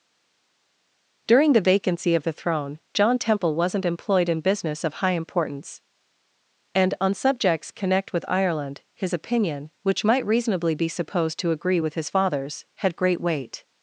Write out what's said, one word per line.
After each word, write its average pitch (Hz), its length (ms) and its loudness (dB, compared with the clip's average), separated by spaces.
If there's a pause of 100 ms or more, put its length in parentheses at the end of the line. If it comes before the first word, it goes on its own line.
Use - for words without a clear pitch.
(1200)
During 285 280 6
the 226 80 6
vacancy 180 540 2
of 156 100 0
the 160 80 -2
throne, 151 460 -4 (140)
John 233 240 2
Temple 196 380 0
wasn't 180 300 0
employed 175 440 0
in 160 120 0
business 170 420 -2
of 156 120 -2
high 185 180 0
importance; 160 680 -4 (960)
and, 190 240 2
on 196 160 0
subjects 208 560 0
connect 190 420 -2
with 170 140 -2
Ireland, 160 540 -2 (140)
his 185 180 -4
opinion, 160 580 -2 (120)
which 190 200 0
might 220 220 2
reasonably 190 500 0
be 160 140 -2
supposed 165 500 -4
to 170 120 -2
agree 180 280 0
with 160 160 -2
his 160 160 -6
father's, 151 580 -2 (100)
had 185 200 -2
great 185 240 0
weight. 151 460 -4 (180)